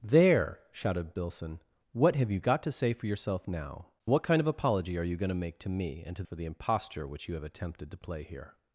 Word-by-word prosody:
"There!" 165 - +7
shouted 85 -2 -3
Billson, 85 -2 -6 0.3
"what 160 +8 +6
have 125 -7 +2
you 95 - +1
got 125 +9 +3
to 155 - -1
say 125 -3 +1
for 120 0 -9
yourself 100 -2 -3
now? 80 -7 -7 0.2
What 145 +6 +5
kind 165 -1 +5
of 155 - +1
apology 95 - +1
are 85 - -1
you 85 0 -2
going 95 +3 -1
to 95 - -1
make 85 -2 -4
to 95 - -7
me 95 -3 -4
and 90 - -9
to 100 - -6
for 85 -1 -10
the 85 0 -6
imposture 75 -2 -2
which 75 +2 -10
you 85 - -4
have 75 - -8
attempted 75 0 -9
to - - -13
play - - -8
here?" - - -14
90 Hz, 240 wpm, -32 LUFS, 85-120 Hz, 0.3 s, There